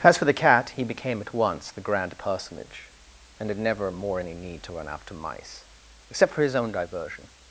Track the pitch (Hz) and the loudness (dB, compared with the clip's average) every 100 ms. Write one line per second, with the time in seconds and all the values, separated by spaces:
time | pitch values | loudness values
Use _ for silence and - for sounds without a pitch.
0 | 170 - 147 139 156 120 127 - 117 113 | 8 8 4 4 6 6 4 -6 -6 -4
1 | 131 113 101 117 107 82 - - 95 101 | -4 -4 -4 2 2 0 -8 -10 -2 0
2 | 92 - 104 95 - 80 - - - - | 0 -4 -4 -4 -6 -12 -14 -16 -18 -20
3 | - - - - 110 104 110 104 98 90 | -20 -20 -20 -10 -6 -2 0 0 -2 -4
4 | 101 92 90 85 90 82 - 82 76 78 | -4 -4 -4 -8 -10 -12 -10 -10 -8 -10
5 | - 90 80 50 - - - - - - | -12 -10 -10 -10 -14 -20 -20 -20 -20 -20
6 | - - 196 - 143 131 113 98 87 90 | -12 2 2 4 0 2 -2 -4 -4 -6
7 | 80 - - - - | -8 -12 -16 -20 -20